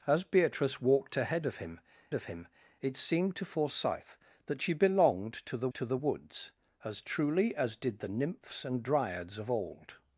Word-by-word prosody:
As 150 +5 +4
Beatrice 145 -8 +3
walked 135 +2 +4
ahead 145 +5 0
of 125 -7 -2
him 85 +1 -10 0.3
of - - -2
him, 85 +1 -10 0.3
it 135 -1 -2
seemed 180 +3 +1
to 195 - -3
Forsyth 155 -4 -1 0.3
that 145 -2 -3
she 170 - +2
belonged 165 - +5
to 130 - -4
the 130 +2 -1
to 130 - -4
the 130 +2 0
woods, 140 +3 -3 0.3
as 105 -1 -6
truly 170 +8 +1
as 110 -3 -1
did 115 -3 -3
the - - -5
nymphs 140 - -4
and 125 -3 -2
dryads 110 -9 -1
of 110 +3 -7
old. 120 -4 -4
135 Hz, 175 wpm, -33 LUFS, 110-155 Hz, 0.3 s, belonged